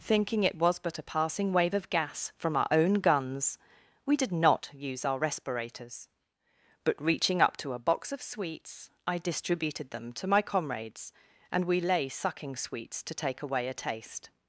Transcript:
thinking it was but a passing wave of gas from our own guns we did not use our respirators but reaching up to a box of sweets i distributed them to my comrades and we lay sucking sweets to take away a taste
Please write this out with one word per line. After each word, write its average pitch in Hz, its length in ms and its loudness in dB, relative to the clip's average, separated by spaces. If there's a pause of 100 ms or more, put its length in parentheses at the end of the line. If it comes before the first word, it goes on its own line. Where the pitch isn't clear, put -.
thinking 214 420 2
it 185 120 2
was 175 240 2
but - 180 -4
a 156 60 -8
passing 175 500 0
wave 175 220 4
of 196 160 -2
gas - 480 -2
from 160 180 -2
our 131 140 2
own 180 320 6
guns 139 560 2 (480)
we 285 100 4
did 254 160 0
not 160 440 6
use 135 320 -6
our 135 120 0
respirators 123 920 -4 (760)
but - 180 2
reaching 165 400 2
up - 160 6
to 139 140 -6
a 123 80 -4
box - 320 0
of 269 100 -6
sweets - 680 -10 (160)
i 175 120 -2
distributed 165 720 -4
them 117 220 -8
to - 140 -6
my 202 140 6
comrades 131 720 -4 (360)
and 180 140 0
we 175 160 2
lay 170 300 0
sucking 139 480 -6
sweets - 460 -8
to - 120 -8
take 135 260 -4
away 131 280 -2
a 139 40 -6
taste - 580 -8 (180)